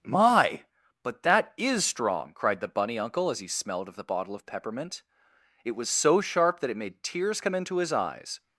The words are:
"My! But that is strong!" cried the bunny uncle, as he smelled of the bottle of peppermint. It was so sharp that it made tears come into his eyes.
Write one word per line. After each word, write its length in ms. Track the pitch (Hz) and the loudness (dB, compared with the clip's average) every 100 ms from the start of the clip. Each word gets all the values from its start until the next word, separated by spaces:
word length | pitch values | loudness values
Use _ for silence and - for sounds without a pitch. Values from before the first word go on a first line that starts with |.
"My! 600 | 104 165 226 226 107 73 _ _ _ _ | 0 4 6 6 4 0 _ _ _ _
But 180 | 123 117 | -8 -2
that 320 | 165 208 - - | 4 4 2 -4
is 280 | 247 240 | 0 2
strong!" 480 | - - 110 87 67 | 0 0 0 0 -4
cried 260 | - 113 95 | -2 0 0
the 80 | 95 | -2
bunny 300 | 101 104 113 | -2 -2 -2
uncle, 320 | 107 - 180 | -4 -2 -2
as 80 | 110 | -2
he 100 | 92 | -6
smelled 400 | - - 92 98 | -6 -4 -6 -6
of 80 | |
the 80 | 92 | -12
bottle 300 | - 92 95 | -4 -4 -4
of 140 | 101 - | -10 -10
peppermint. 560 | 104 113 117 170 - _ _ _ _ _ _ | -8 -8 -8 -10 -14 _ _ _ _ _ _
It 120 | 120 | -8
was 160 | 113 117 | -6 -4
so 300 | - 151 180 | 2 6 4
sharp 380 | 190 180 170 170 | 4 2 2 2
that 100 | 131 | -4
it 60 | 107 | -4
made 260 | 101 - | -6 -8
tears 360 | - 175 196 214 | -8 -4 -4 -2
come 160 | 196 | -2
into 300 | 185 185 180 | -4 -2 -2
his 80 | 170 | 0
eyes. 480 | 135 90 62 - - _ | 0 -2 -6 -14 -16 _